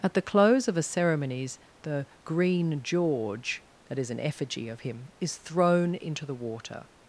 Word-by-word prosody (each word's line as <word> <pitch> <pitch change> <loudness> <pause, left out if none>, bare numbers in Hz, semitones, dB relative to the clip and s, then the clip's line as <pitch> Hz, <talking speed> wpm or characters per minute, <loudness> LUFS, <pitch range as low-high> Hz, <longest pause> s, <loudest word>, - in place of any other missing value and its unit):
At 190 -1 +2
the 190 - +4
close 215 +7 +6
of 225 - +1
a 165 - +3
ceremonies 145 -6 0 0.2
the 145 -3 -4 0.2
Green 170 -3 +1
George, 125 -10 -1 0.2
that - - -8
is 130 -2 -2
an 120 - -5
effigy 145 -6 -4
of 115 +1 -10
him, 125 +1 -9
is 175 -5 -2
thrown 175 +1 +3
into 155 -3 -6
the 140 - -6
water. 115 -2 -9
150 Hz, 170 wpm, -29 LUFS, 130-175 Hz, 0.2 s, close